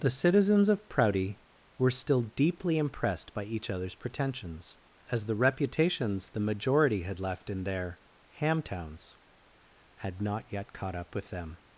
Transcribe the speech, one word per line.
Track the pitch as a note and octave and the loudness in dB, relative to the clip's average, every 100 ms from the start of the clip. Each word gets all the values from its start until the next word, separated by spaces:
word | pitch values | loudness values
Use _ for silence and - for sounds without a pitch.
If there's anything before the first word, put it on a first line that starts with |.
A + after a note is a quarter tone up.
The | C#3 | 2
citizens | - F3 G3 G3 G#3 G3+ | 2 4 6 6 6 6
of | G#3 - | 4 0
Prouty | - A2 F#2+ F#2+ G2+ _ _ _ - | 2 4 4 0 -6 _ _ _ 0
were | B2+ | 2
still | B2+ - C3 | 2 2 2
deeply | A2+ - D3+ F3 F#3 D#3 | 0 0 0 2 -2 0
impressed | D3 - A2 F2+ - | -2 0 -2 -2 -6
by | - | -8
each | G#2 A2 - | -6 -6 -4
other's | F#2 F#2 | -4 -4
pretensions, | - A#2+ - C3+ B2+ F2+ E2 - - _ _ - | -6 -8 -2 -4 -4 -10 -10 -12 -14 _ _ -6
as | A2+ | -4
the | G#2 | -2
reputations | G#2+ B2+ C3+ C#3 - E3+ - A#2 G2 - | 2 2 2 -2 2 0 0 -2 -2 -4
the | A2 | -2
majority | G#2 G#2 C3 C#3+ D3 G#2 | 0 0 2 4 4 2
had | F2 F2+ | -2 -4
left | F#2+ F2+ - | -4 -4 -6
in | F#2+ | -4
their | F#2+ F#2+ F2+ F2 - _ _ | -2 -2 -4 -8 -20 _ _
"ham | - D3+ D#3+ | -4 -2 0
towns" | - F#2 D#2+ D#2+ - - _ _ _ _ _ _ _ - | -2 -6 -6 -12 -16 -18 _ _ _ _ _ _ _ -10
had | G2 F#2 | -8 -4
not | G#2 G#2 - | -2 -2 -4
yet | G2+ G2+ | -8 -8
caught | - F#2+ | -8 -6
up | F2 E2+ | -6 -6
with | G#2+ - | -8 -6
them. | F2+ E2 E2 _ | -8 -8 -12 _